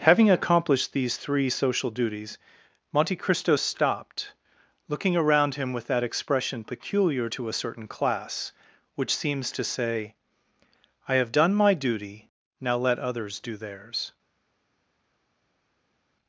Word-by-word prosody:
Having 220 -3 +8
accomplished 170 -6 +3
these 125 -3 0
three 140 -1 0
social 125 0 0
duties, 105 -2 -4 0.5
Monte - - +2
Cristo - - +2
stopped, - - -1 0.6
looking 175 +5 0
around 150 -4 +4
him 130 -3 -3
with 120 -1 -6
that 120 0 +1
expression 125 -1 -1
peculiar 135 - 0
to 115 +1 -5
a 110 - -2
certain 110 -2 -5
class, - - -3 0.4
which - - 0
seems 140 -4 -2
to - - -4
say, 115 -3 -2 1.0
"I 130 - +2
have 125 -3 +2
done 165 +6 +5
my 205 -1 +6
duty, 110 - -4 0.3
now 120 -2 0
let 125 0 +1
others 115 -5 -5
do 115 -3 -8
theirs." 105 +2 -6
125 Hz, 125 wpm, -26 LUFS, 115-145 Hz, 1.0 s, Having